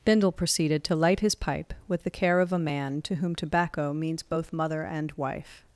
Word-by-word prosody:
Bindle 215 Hz, -4 st, +6 dB
proceeded 160 Hz, -3 st, +2 dB
to 175 Hz, -, +2 dB
light 165 Hz, +4 st, +4 dB
his 210 Hz, -2 st, +3 dB
pipe -, -, -5 dB
with 175 Hz, -2 st, -2 dB
the -, -, -2 dB
care 180 Hz, 0 st, +3 dB
of 180 Hz, 0 st, +2 dB
a 180 Hz, -, +2 dB
man 145 Hz, -3 st, -2 dB
to 195 Hz, -, -2 dB
whom 175 Hz, 0 st, -2 dB
tobacco 165 Hz, -3 st, 0 dB
means 160 Hz, +1 st, -3 dB
both 160 Hz, 0 st, -4 dB
mother 160 Hz, -1 st, -2 dB
and 155 Hz, -1 st, -5 dB
wife. 135 Hz, -2 st, -7 dB
165 Hz, 210 wpm, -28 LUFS, 155-180 Hz, -, Bindle